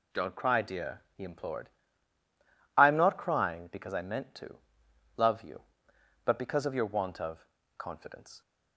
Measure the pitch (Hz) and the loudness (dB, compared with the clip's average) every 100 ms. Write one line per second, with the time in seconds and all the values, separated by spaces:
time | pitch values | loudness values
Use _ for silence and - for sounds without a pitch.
0 | _ - 92 - 131 120 104 92 76 - | _ -6 -6 -2 2 2 0 -6 -6 -10
1 | _ - 92 85 90 65 - _ _ _ | _ -12 -12 -8 -8 -8 -10 _ _ _
2 | _ _ _ _ _ _ _ - 143 151 | _ _ _ _ _ _ _ 6 8 8
3 | 175 - - 147 92 82 87 101 98 95 | 4 2 -2 0 0 -2 -10 -12 -6 -6
4 | 90 113 135 - - - _ _ _ _ | -4 -6 -8 -14 -16 -16 _ _ _ _
5 | _ - 113 107 80 52 _ _ _ _ | _ 2 2 2 -10 -16 _ _ _ _
6 | _ _ - 110 123 147 139 131 107 104 | _ _ 0 0 0 -2 0 -2 -2 -2
7 | 92 87 82 82 _ _ _ - 92 82 | -4 -6 -8 -8 _ _ _ -12 -12 -10
8 | - - - - _ _ _ | -14 -18 -18 -20 _ _ _